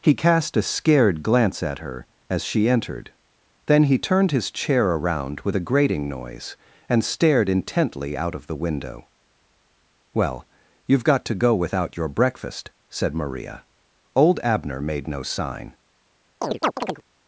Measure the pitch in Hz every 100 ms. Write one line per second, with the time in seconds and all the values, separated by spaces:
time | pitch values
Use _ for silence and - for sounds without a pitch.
0 | - 139 165 262 - 113 - - - 151
1 | 110 80 76 123 107 - 80 69 73 64
2 | - _ _ 92 - 110 110 123 - 60
3 | - _ _ _ _ _ - 147 143 135
4 | - 185 190 143 - - - 131 101 82
5 | 85 78 67 73 101 95 87 139 143 82
6 | 71 65 62 58 - - _ _ _ 117
7 | - - 165 135 95 95 - 175 151 69
8 | 71 69 85 71 67 76 85 76 67 57
9 | - _ _ _ _ _ _ _ _ _
10 | _ 110 85 64 - _ _ _ - 131
11 | 135 135 - 98 120 104 87 92 85 -
12 | 78 71 127 - 69 - - _ _ -
13 | 87 78 71 65 50 53 _ _ _ _
14 | _ 127 160 175 120 107 73 67 76 76
15 | 71 69 - - 73 57 55 - _ _
16 | _ _ _ _ - - - - - 156
17 | _ _